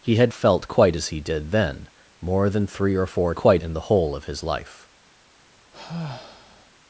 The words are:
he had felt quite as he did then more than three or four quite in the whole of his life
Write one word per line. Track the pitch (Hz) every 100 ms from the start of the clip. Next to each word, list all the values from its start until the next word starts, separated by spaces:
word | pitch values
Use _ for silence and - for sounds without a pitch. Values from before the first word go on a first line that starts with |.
he | -
had | 113 120
felt | - 117 90 -
quite | - 101 82
as | -
he | 78
did | 73 80 76
then | 107 87 67 - _ _ _
more | 82 95 101
than | 104 98
three | - 98 95
or | 92
four | - 87
quite | 82 113 90
in | 82
the | 80
whole | - 104 78
of | 69
his | - 71
life | 80 69 - - - _ _ _ _ _ _ _ _ - - 170 156 123 - - - - _ _